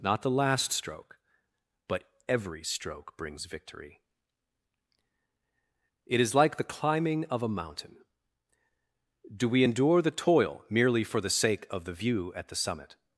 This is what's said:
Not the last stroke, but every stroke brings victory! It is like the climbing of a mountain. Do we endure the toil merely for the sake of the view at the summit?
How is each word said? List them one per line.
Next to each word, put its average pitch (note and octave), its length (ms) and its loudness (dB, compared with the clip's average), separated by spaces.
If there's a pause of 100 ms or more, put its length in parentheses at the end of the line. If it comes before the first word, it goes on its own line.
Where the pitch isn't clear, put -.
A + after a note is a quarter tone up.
Not G2+ 220 0
the C3+ 80 2
last C3+ 400 2
stroke, - 480 -8 (680)
but F#2+ 180 -4 (220)
every G2 360 -4
stroke - 540 -8
brings D2+ 280 -10
victory! - 560 -16 (2000)
It A#2+ 120 2
is A#2+ 140 2
like D3 240 6
the - 60 -4
climbing D#3 640 -2
of A#2+ 180 -2
a A#2+ 40 -2
mountain. E2+ 500 -8 (1400)
Do G#2 140 -2
we B2+ 160 4
endure C3 400 6
the D#3 120 0
toil A#2+ 580 2
merely A#2 320 4
for G#2+ 180 -2
the F#2+ 80 -6
sake - 400 0
of F#2+ 140 -6
the F2+ 100 -10
view F#2 420 -4
at - 120 -10
the - 80 -16
summit? D#2 400 -8 (220)